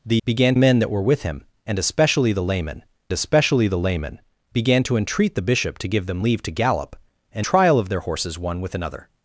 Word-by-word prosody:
The 115 -1 +1
began 125 +1 +3
men 130 -2 +6
that 110 - 0
were 100 -2 -2
with 140 +7 +2
him, 75 -6 -7 0.2
and 105 -3 -4
especially 140 - +2
the 95 -2 -3
laymen 90 -5 -4 0.3
especially 140 -7 +3
the 95 -2 -2
laymen, 85 -5 -4 0.3
began 125 +2 +3
to 125 -2 -1
entreat 200 - -1
the - - -4
bishop 125 -1 0
to 105 - -6
give 105 -3 -2
them 95 +2 -5
leave 115 0 +1
to - - -6
gallop, 80 - -2 0.3
and 105 - -5
trial 175 - +4
of 100 -5 -2
their 95 -3 -3
horses 85 -1 -5
one 90 0 -6
with 95 0 -8
another. 80 -6 -8
110 Hz, 215 wpm, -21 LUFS, 90-125 Hz, 0.3 s, men